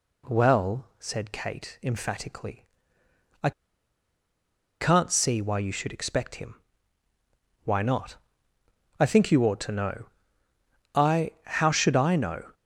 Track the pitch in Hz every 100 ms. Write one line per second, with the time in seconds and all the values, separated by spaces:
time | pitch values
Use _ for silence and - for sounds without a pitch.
0 | _ _ - 117 120 123 92 120 - _
1 | - 113 107 - 113 110 - - 131 110
2 | - 101 - - - - _ _ _ _
3 | _ _ _ _ 147 - _ _ _ _
4 | _ _ _ _ _ _ _ _ - 175
5 | 165 - - 117 104 104 98 - - -
6 | - 131 - - 117 - _ _ _ _
7 | _ _ _ _ _ _ - 101 110 131
8 | - - _ _ _ _ _ _ _ _
9 | 139 220 - 143 117 98 - 104 101 -
10 | - _ _ _ _ _ _ _ _ -
11 | 147 165 160 _ - - 156 151 - 131
12 | 147 180 95 80 - _